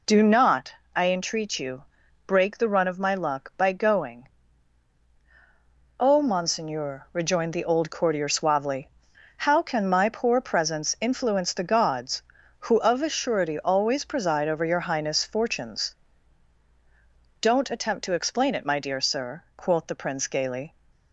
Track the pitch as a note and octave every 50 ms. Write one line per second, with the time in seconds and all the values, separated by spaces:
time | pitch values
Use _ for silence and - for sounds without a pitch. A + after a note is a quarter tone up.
0 | _ - G#3+ G#3 G#3+ G#3 G#3+ A#3+ C4 G#3 D3 C3 - - - - _ _ _ F3
1 | F3+ F3+ F#3 F#3 F3+ - - A3 G#3+ G#3 - - C#3+ C3 C3 B2+ - _ _ _
2 | _ _ _ _ _ - F#3+ F#3+ F#3 G#3 - - A#3 A3 G3+ F#3+ F#3 F#3 F3+ F#3
3 | F#3+ F#3+ G3 F#3+ F3 D3 C3+ C3+ _ - _ - F#3 F#3+ F#3+ F3+ A3 G#3+ G#3+ F#3+
4 | D3+ A#2+ A#2 A#2+ B2 _ _ _ _ _ _ _ _ _ _ _ _ _ _ _
5 | _ _ _ _ _ _ _ - - _ _ _ _ _ _ _ _ _ _ -
6 | B3 C4+ C#4+ D4+ D4 B3+ G3 F3 E3+ E3 - - D#3+ D#3 D#3 D#3 D3 C#3+ C3+ C3+
7 | - _ - F3 E3+ D#3+ F#3 E3+ E3 E3 D#3 F3 - - E3 E3 D#3+ D3+ - -
8 | F3+ E3 D3+ D3 D3 C#3+ - - - D#3 D3+ D3 C#3 C#3+ C3+ C3 D3 - _ _
9 | _ _ _ - - - _ - - C#4+ D4 E4 E4+ - - A3+ G3 F#3+ F3+ F#3
10 | G3 A3+ - - - A#3+ A#3+ C4 - - - F3 D#3+ D#3 D#3+ D#3 D3+ - - _
11 | G#3+ A#3+ C4 - - A3 G3+ F#3+ F3+ - - - F3 E3+ A3 A#3 G#3+ E3 C3+ B2
12 | A#2+ - - - _ _ _ _ _ - _ _ - - A#3 G#3+ - G#3+ A#3+ C4
13 | D#4 D#4 - - - C4 A3+ G3+ F3 D#3+ D3+ - - F3 F#3 G3 G#3 A3+ B3+ D4
14 | - - - C#4 G3 E3+ D#3 D3 D3 D#3 D#3 D3+ E3 D#3+ E3+ F3 - F3 E3 D#3
15 | D3+ D3+ D3+ - - - - - C#3+ - - - B2+ A2+ G2+ - - - - _
16 | _ _ _ _ _ _ _ _ _ _ _ _ _ _ _ _ _ _ _ _
17 | _ _ _ _ _ _ _ _ - A3 A#3+ C4+ C4 - A#3+ A3+ - A3 G3 -
18 | - F#3+ F3+ D#3+ - - - A#3+ C4 C#4+ G3 C3+ - C#3+ C#3+ D3 C#3 C#3 C#3 C3
19 | - - - C#3+ B2+ B2 C#3 E3+ _ _ _ - - - F3 D#3+ - - D#3+ -
20 | - D#3 C3+ C3+ - - - C#3 C3 C3 B2 B2+ C#3+ D#3+ _ _ _ _ _ _
21 | _ _